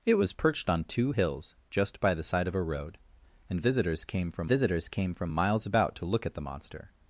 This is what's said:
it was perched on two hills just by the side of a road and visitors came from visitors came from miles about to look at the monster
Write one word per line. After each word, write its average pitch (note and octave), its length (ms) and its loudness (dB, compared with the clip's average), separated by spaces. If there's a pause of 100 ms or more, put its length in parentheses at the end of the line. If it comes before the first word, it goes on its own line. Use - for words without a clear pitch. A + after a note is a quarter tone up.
it A3+ 120 6
was G3+ 180 2
perched - 340 0
on E2 160 2
two B2 280 0
hills E2 480 -2 (140)
just - 280 0
by G2 160 4
the D#2+ 80 -4
side F2+ 240 0
of F2+ 80 -4
a F#2+ 80 0
road D2+ 360 -4 (500)
and F#2 100 -2
visitors F#2+ 460 2
came F2+ 260 -4
from E2+ 160 -6
visitors G#2+ 440 2
came F#2 240 -2
from F2 160 -6
miles G2 380 0
about G#2 300 2
to E2+ 100 -6
look - 180 0
at - 100 -6
the D2+ 60 -8
monster C#2+ 520 -10 (160)